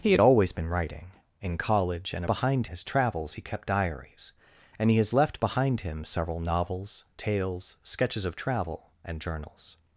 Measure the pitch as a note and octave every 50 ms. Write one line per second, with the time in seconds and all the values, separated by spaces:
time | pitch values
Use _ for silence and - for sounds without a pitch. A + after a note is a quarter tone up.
0 | - G#2 F#3+ F2+ G#2 B2 C3 A2 G2 F2 - - E2 E2 E2+ F2 E2 D2+ - -
1 | F2 F#2 - - _ _ _ _ - F2+ E2+ E2 - - A2 G#2 F#2 F2+ F2 E2+
2 | F#2 - - E2+ F2 E2+ G#2 - - C3 C#3 C3 A2 - E2+ - - - - C#3
3 | B2+ A#2+ - E2 D#2+ D2+ - - - - - - - - G2 G2+ G2 F2 D2+ B1+
4 | - - _ - - - _ _ _ _ _ _ - _ _ - A2 A2+ A2+ A2+
5 | G#2+ - A#2 C3 D3+ D#3 - - A2+ G2+ - C3 C3+ C#3 B2+ A2 - E2+ D#2 D#2
6 | D2+ - - F2 D#2+ E2 E2 E2+ E2+ E2+ E2 F2 F2 - F#2 F#2 G2 G2+ - -
7 | - _ _ - - G#2+ G#2 G2 F#2 F#2+ F2+ F2+ - - - _ _ - - -
8 | B2+ A#2+ - A2 F#2+ F2+ D#2+ - - C3+ B2+ A2+ F2+ E2 D#2 - _ _ _ _
9 | _ E2+ E2 D#2 - F2 D#2+ D2+ D2 - _ - - - - _ _ _ _